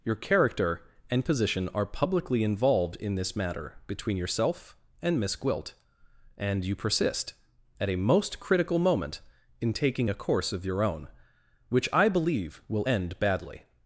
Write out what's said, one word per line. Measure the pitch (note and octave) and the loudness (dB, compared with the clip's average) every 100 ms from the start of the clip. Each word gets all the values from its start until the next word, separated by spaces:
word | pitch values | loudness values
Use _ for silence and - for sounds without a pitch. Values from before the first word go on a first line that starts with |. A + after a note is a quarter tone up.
Your | A2+ | -2
character | A2 - G3 C3+ - F2 E2 - - - | -4 2 4 4 2 0 0 -8 -20 -2
and | B2 | -2
position | C3 C#3 G#2 F#2+ F#2 | 0 2 2 0 -2
are | - | -2
publicly | G2+ - F#3 F#3 - B2 | -4 0 0 0 0 0
involved | G#2+ G#2 C3 A2 F2 | 2 2 4 4 0
in | E2+ G2+ | -4 -4
this | G2 F#2 | -2 -2
matter | G#2+ F2+ E2 C#2+ - - | -2 -4 -4 -10 -14 -10
between | G2+ - F#2+ | -6 -2 -2
yourself | F2 - A#2+ F3 - - _ - | -2 0 0 -2 -12 -20 _ -6
and | E3+ D#3+ | -2 0
Miss | G2 | -2
Gwilt; | - C3+ D2+ - - _ _ - - - - | -2 -2 -2 -6 -18 _ _ -20 -20 -20 -6
and | G2+ G2 | -2 -2
you | F#2 | -2
persist, | G2+ G#2+ - F#2 - - - _ _ _ - | -2 -2 0 0 -2 -8 -14 _ _ _ -6
at | G2+ | -2
a | |
most | F2+ G2+ F3+ - - | 0 4 4 2 -10
critical | - F3+ E3+ E3+ | 0 0 2 2
moment, | F3+ C3+ D2 - - _ _ _ | 2 0 -2 -8 -16 _ _ _
in | A#2 | -4
taking | G#2+ C#3+ B2 A2+ | 0 0 2 -2
a | |
course | G2 - A2+ - | -2 0 0 0
of | F#2+ | -4
your | F#2 F#2 | -2 0
own, | G#2+ D#2+ D#2 - - _ _ _ _ | 0 -2 -10 -18 -20 _ _ _ _
which | B2 - | 0 2
I | D#3 G#3+ | 2 4
believe | F3 E3 C3+ D#2 - - | 2 0 0 -4 -10 -4
will | G#2+ | -2
end | C3 A2+ F2 F2 | 2 0 -2 0
badly. | G2+ F#2+ D#2+ - _ _ | 0 0 -4 -16 _ _